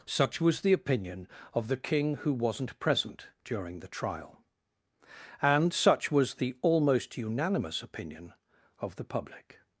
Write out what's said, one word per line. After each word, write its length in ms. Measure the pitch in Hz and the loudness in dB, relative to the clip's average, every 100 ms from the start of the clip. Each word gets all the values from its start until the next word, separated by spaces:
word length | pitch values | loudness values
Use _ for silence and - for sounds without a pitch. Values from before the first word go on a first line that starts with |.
Such 360 | - - 135 - | -6 0 0 2
was 200 | 165 160 | 0 2
the 120 | 196 | 2
opinion 540 | 175 - 127 90 92 90 - - | 2 2 -2 -2 -10 -12 -18 -6
of 140 | 127 113 | -4 -2
the 100 | 131 | -4
King 380 | - 151 147 | -2 0 0
who 180 | 135 151 | -2 -2
wasn't 460 | 127 117 - 131 - | 0 -2 -2 -8 -2
present 480 | - - - - - _ | 0 0 -2 -10 -20 _
during 360 | - 110 87 90 | -8 -6 -6 -10
the 80 | - | -12
trial; 560 | - 107 82 73 - _ _ _ _ _ _ - - - - | -6 -6 -6 -12 -20 _ _ _ _ _ _ -20 -20 -20 0
and 320 | 143 147 170 | 4 6 4
such 380 | - 196 147 - | 4 4 4 4
was 240 | 147 131 | 2 2
the 220 | - 127 123 | 0 -6 0
almost 560 | 170 165 147 127 - - | 2 4 4 4 0 -6
unanimous 640 | 110 117 170 185 82 - | -4 -2 0 0 -2 -6
opinion 520 | - - 82 78 87 - _ _ _ _ | -8 -10 -10 -10 -16 -20 _ _ _ _
of 180 | 101 - | -8 -8
the 80 | |
public. 560 | 131 120 - - _ - _ _ | -6 -6 -6 -18 _ -20 _ _